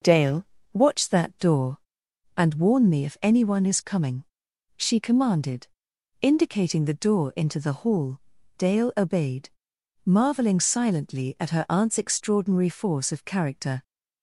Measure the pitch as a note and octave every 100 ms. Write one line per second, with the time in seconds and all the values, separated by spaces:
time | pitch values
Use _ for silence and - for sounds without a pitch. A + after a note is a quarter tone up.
0 | - E3 C#3 D3+ - - _ G3 C#4+ -
1 | - F#3 D#3+ _ F3+ D3 B2+ C#3 _ _
2 | _ _ _ - E3 D3+ F3+ C4 G#3+ D3
3 | C#3+ - G#3 A#3+ G#3+ G3 F#3+ F#3+ - G3
4 | C#3 B2+ - _ _ _ _ _ - A3+
5 | - B3 C4 E3+ C3+ B2 - _ _ _
6 | _ _ C4+ D#4 E4+ G#3 F3 E3 D3+ D3+
7 | G#3 G#3 C#3 - D#3 D3+ D3 C#3 A#3 G3+
8 | C3+ C3+ - - - - F#3 G#3 A#3+ G#3
9 | F#3 F#3 C#3 B2+ - _ _ _ _ _
10 | - F#3+ C4+ C#4 A#3 F3+ - A#3+ A#3+ E3
11 | - C3 C3 - D3+ D#3+ - F3 A3 A3
12 | G#3 - - G#3 G3 F#3 F3+ - G#3 D3
13 | C3+ D3+ - F#3+ D3 C#3 C#3 C3 _ _
14 | _ _